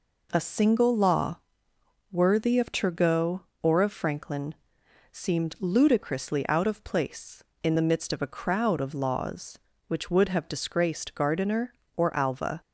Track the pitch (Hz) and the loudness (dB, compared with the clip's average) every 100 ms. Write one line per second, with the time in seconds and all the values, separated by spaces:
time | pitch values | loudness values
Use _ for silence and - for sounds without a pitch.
0 | _ _ _ 175 - - 208 226 240 233 | _ _ _ -2 -2 2 4 4 2 4
1 | 190 156 151 165 _ _ _ _ _ _ | 4 2 0 -6 _ _ _ _ _ _
2 | _ 175 180 214 240 247 233 - 196 170 | _ 2 4 4 2 0 0 -2 -2 2
3 | 170 165 170 185 _ _ 160 160 208 - | 2 2 0 -4 _ _ 2 4 2 0
4 | 160 147 - 143 143 - _ _ _ _ | -4 -4 -6 -8 -8 -12 _ _ _ _
5 | _ - - 170 165 - 185 208 294 247 | _ -10 -2 -2 -2 -4 0 4 4 4
6 | - 131 - 147 - 156 202 208 - 185 | 0 -8 -2 -4 0 0 0 -4 -4 -2
7 | 135 - - - _ _ 165 160 160 165 | -2 -8 -18 -20 _ _ 0 2 2 0
8 | - 147 135 - - 196 233 156 139 143 | -2 -6 -6 -6 -4 0 0 0 -4 -4
9 | 131 127 - 175 - - _ _ _ 165 | -2 -2 -4 -8 -14 -20 _ _ _ -6
10 | - 175 196 180 - 143 - 175 170 151 | 0 2 2 0 -4 -8 -4 -2 -2 -2
11 | - - 147 165 196 220 240 _ _ - | -12 -2 -2 0 -2 -2 -4 _ _ -2
12 | 170 147 135 131 - 156 _ | 0 0 -2 -2 -6 -6 _